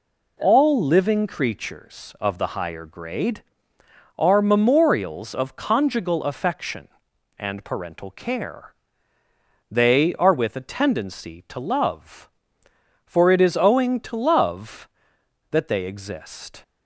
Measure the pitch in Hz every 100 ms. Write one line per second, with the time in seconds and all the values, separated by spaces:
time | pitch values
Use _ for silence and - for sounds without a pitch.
0 | _ _ _ _ 160 233 302 277 143 175
1 | 185 208 208 - 127 107 - 78 - -
2 | - - 104 90 92 101 87 82 82 90
3 | 82 95 202 214 _ _ _ _ _ -
4 | _ - 170 202 208 208 214 294 330 131
5 | 90 78 113 - 131 - - 233 294 240
6 | 175 165 143 - 180 - - - - _
7 | _ _ _ - 101 101 - 117 87 80
8 | 98 - - 247 98 - - _ _ _
9 | _ _ _ _ _ _ _ 113 120 131
10 | 160 - 185 147 113 131 - - 294 165
11 | 98 - 87 82 _ 123 143 269 131 80
12 | - - - _ _ _ _ _ _ _
13 | _ 170 175 180 185 160 190 254 247 254
14 | - 226 269 330 90 90 110 - - _
15 | _ _ _ _ _ 156 - 104 92 101
16 | 98 82 - - - - _ _